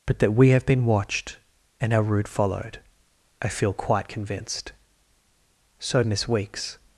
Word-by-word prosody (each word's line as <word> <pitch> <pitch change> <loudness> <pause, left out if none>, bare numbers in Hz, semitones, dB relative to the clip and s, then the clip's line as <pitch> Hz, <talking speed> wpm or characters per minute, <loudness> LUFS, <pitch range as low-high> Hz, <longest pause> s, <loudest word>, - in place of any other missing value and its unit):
But - - -2
that 105 - +3
we 130 +3 +8
have 130 -1 +5
been 130 -2 +3
watched 105 -3 0 0.4
and 115 - -1
our 110 - +5
route 105 0 0
followed, 100 -3 -3 0.6
I - - -2
feel - - -1
quite - - -2
convinced. 100 -2 -7 1.1
So 120 - +1
Miss 105 -1 -1
Weeks. 110 -4 -3
110 Hz, 145 wpm, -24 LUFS, 105-120 Hz, 1.1 s, we